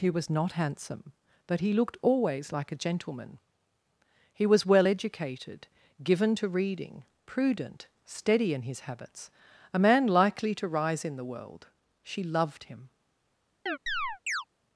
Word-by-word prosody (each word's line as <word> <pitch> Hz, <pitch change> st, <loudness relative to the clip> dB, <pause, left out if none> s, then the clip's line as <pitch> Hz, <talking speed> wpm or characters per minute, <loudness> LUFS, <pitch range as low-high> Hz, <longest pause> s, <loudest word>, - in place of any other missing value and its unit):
He 185 Hz, -, +3 dB
was 170 Hz, -3 st, -2 dB
not 155 Hz, +3 st, 0 dB
handsome, 155 Hz, -2 st, -6 dB, 0.3 s
but 175 Hz, -1 st, -1 dB
he 205 Hz, +3 st, +1 dB
looked 235 Hz, +2 st, +1 dB
always 220 Hz, -, +1 dB
like 145 Hz, +1 st, -5 dB
a -, -, -3 dB
gentleman. 155 Hz, -5 st, -6 dB, 0.9 s
He 210 Hz, -, 0 dB
was 210 Hz, -1 st, +6 dB
well 190 Hz, -1 st, +7 dB
educated, 180 Hz, -10 st, -4 dB, 0.3 s
given 210 Hz, +8 st, +3 dB
to 210 Hz, -2 st, -2 dB
reading, 190 Hz, +1 st, -4 dB, 0.2 s
prudent, 260 Hz, 0 st, -3 dB, 0.2 s
steady 215 Hz, -4 st, +1 dB
in 140 Hz, -, -4 dB
his 130 Hz, -2 st, -8 dB
habits, -, -, -13 dB, 0.4 s
a 185 Hz, -, -1 dB
man 235 Hz, +7 st, +7 dB
likely 205 Hz, +2 st, +4 dB
to 195 Hz, -, -4 dB
rise 160 Hz, -1 st, -1 dB
in 150 Hz, -4 st, -7 dB
the 125 Hz, -, -9 dB
world; 125 Hz, -1 st, -13 dB, 0.3 s
she 200 Hz, -, -7 dB
loved 165 Hz, -3 st, -2 dB
him. 125 Hz, 0 st, -19 dB
180 Hz, 140 wpm, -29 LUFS, 155-210 Hz, 0.9 s, well